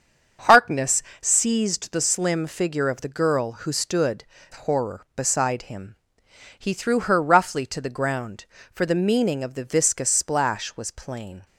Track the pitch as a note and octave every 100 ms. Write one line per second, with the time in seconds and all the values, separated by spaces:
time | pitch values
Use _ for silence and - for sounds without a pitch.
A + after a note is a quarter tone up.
0 | _ _ _ - - A#3 - C#3 C3 -
1 | - - - - A#3 A3+ G#3+ E3+ - E3
2 | - - F3+ E3 D#3+ - F3 D3+ C#3 B2+
3 | C#3 C3+ D#3+ C#3+ A#2 A#2 - C#3+ - F3
4 | C#3+ G#2+ - - - - - C#3+ A2+ F#2+
5 | _ - C3 - B2+ B2 - A#2 F#2+ -
6 | _ _ _ - - - G3+ F#3 - A#3+
7 | F#3 F3+ D3 F3 - D3+ B2+ - C3+ A#2+
8 | C3+ C3 A#2+ F#2+ - - - - F3 E3+
9 | F#3+ A#3 A3+ C#3 C3 C3+ B2+ D#3 - -
10 | C3 - - D3 C3+ G#2+ - - A2+ -
11 | - B2 G#2 F#2 G2